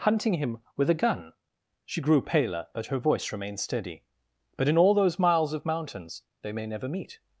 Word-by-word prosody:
"Hunting 215 0 +2
him 130 -9 -2 0.2
with 140 +2 +1
a 170 - +5
gun." 85 - -1 0.5
She 170 - -4
grew 150 -1 +5
paler, 115 - 0
but 115 - -6
her 135 - -1
voice 150 +5 0
remained 100 -1 -6
steady. 95 - -4 0.5
"But 135 - +1
in 155 +2 +4
all 185 +4 +8
those 195 -4 +2
miles 165 -4 +4
of 155 - -5
mountains 150 - -5 0.2
they 105 - -6
may 110 +1 -5
never 110 +4 -6
meet?" 190 - -7
145 Hz, 195 wpm, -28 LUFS, 110-170 Hz, 0.5 s, all